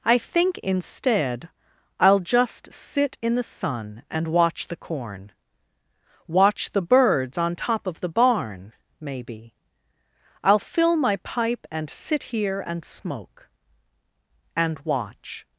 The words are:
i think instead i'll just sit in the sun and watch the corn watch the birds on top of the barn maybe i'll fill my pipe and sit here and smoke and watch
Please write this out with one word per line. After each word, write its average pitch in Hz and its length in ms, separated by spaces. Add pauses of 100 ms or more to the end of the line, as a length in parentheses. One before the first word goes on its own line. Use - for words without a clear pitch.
i 233 140
think 349 420
instead 170 880 (500)
i'll 196 200
just 240 540
sit - 460
in 233 140
the 247 80
sun 113 680
and 160 180
watch 170 400
the 170 80
corn 104 560 (960)
watch 190 440
the 196 120
birds 170 540
on 170 200
top - 300
of 175 140
the 175 80
barn 139 640 (280)
maybe 120 540 (880)
i'll 208 160
fill 339 380
my 240 220
pipe 233 520
and 156 200
sit - 340
here 202 360
and 170 240
smoke - 680 (1040)
and 160 240
watch 131 680 (120)